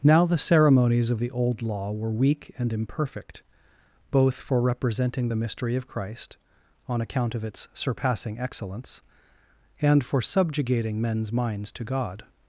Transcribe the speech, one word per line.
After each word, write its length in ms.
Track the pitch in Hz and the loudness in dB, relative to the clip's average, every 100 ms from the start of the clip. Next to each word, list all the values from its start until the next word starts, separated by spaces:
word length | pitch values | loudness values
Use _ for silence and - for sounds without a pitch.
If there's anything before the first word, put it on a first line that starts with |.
Now 220 | 143 160 | 8 6
the 140 | 175 170 | 6 2
ceremonies 720 | - 165 151 131 120 120 117 | 4 6 8 6 6 2 0
of 100 | 113 | -2
the 100 | 120 | -2
Old 320 | 123 123 107 | -2 -2 -2
Law 300 | 113 101 101 | -4 -4 -4
were 200 | 107 110 | -4 -4
weak 420 | 110 135 151 - - | 0 2 0 -6 -6
and 120 | 123 | -4
imperfect, 680 | 110 110 - 147 - - - _ _ _ _ _ _ _ | -2 -4 -4 -6 -6 -14 -20 _ _ _ _ _ _ _
both 240 | 135 131 | 2 2
for 260 | - - 127 | 0 -2 0
representing 680 | 123 123 123 110 127 131 120 | 2 0 -2 0 -2 -2 -2
the 100 | 113 | -2
mystery 400 | 113 - 120 123 | -4 -4 -2 -2
of 100 | 123 | -4
Christ, 500 | 117 98 113 - - _ _ _ _ - | -6 -6 -10 -16 -20 _ _ _ _ -6
on 120 | 120 | -4
account 320 | 110 131 120 | -2 -2 -2
of 120 | 117 | -2
its 240 | 107 - - | -6 -10 -14
surpassing 640 | - - 123 131 113 113 113 | -6 -6 -2 -2 -2 -4 -6
excellence; 640 | 127 - 98 101 - - _ _ _ _ _ _ _ _ | -6 -6 -8 -8 -12 -18 _ _ _ _ _ _ _ _
and 220 | 147 147 | 4 4
for 180 | 127 135 | 4 -2
subjugating 800 | - 196 175 151 123 120 110 107 | 0 0 0 0 0 0 0 -2
men's 300 | 117 110 107 | -2 -2 -2
minds 400 | 117 120 104 104 | -2 -2 -4 -8
to 120 | - | -10
God. 400 | 113 135 107 98 - _ | -6 -4 -4 -8 -18 _